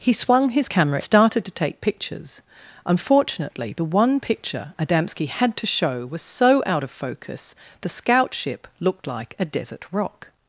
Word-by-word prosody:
He 250 - +4
swung 255 +4 +4
his 275 +2 +1
camera 145 -9 +2
started 220 +2 +5
to 190 - -5
take 150 -4 -3
pictures. 210 0 -5 0.4
Unfortunately, 175 - +1
the 165 - -3
one 220 - +3
picture 215 - -5
Adamski 160 -2 -1
had 245 -3 0
to - - -5
show 135 - 0
was 165 +6 -7
so 260 +2 +4
out - - 0
of - - -8
focus - - -9 0.3
the - - -5
scout 255 +2 +2
ship - - -5
looked 185 -2 -2
like 115 -3 -8
a 190 - 0
desert 155 - -7
rock. 210 +1 -5
190 Hz, 165 wpm, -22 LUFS, 160-245 Hz, 0.4 s, started